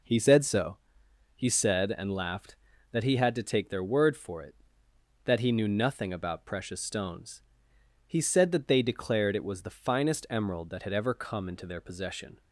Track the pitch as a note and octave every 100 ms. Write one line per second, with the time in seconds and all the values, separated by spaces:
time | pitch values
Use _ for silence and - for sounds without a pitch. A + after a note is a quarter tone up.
0 | - A#2 C3+ D3 C#3+ G2+ D#2+ - _ _
1 | _ _ _ _ B2+ - A2 F#2 G2+ -
2 | G2+ F#2+ F2 F2+ - - _ _ _ A#2
3 | A#2+ B2+ B2 A#2 A2 A2 G2 F#2+ F#2 C3+
4 | D#3 C#3+ - E2 C#2+ - - _ _ _
5 | _ _ - A#2 B2 A#2 G#2+ G2+ B2 -
6 | G2 F2 E2+ E2 - G2 - F#2 - A2
7 | F#2+ F2 - - _ _ _ _ _ _
8 | _ E3 D3 F#3 F3+ E3+ C#3 C3 A#2+ -
9 | - A2 G#2 G2+ G2 F#2 - - - B2+
10 | D3 D3+ - A#2 G#2 E2+ E2+ F#2 G2+ G2+
11 | A#2 A#2 - A2 F#2 F2+ F2+ F2 - F2+
12 | F2+ - - - _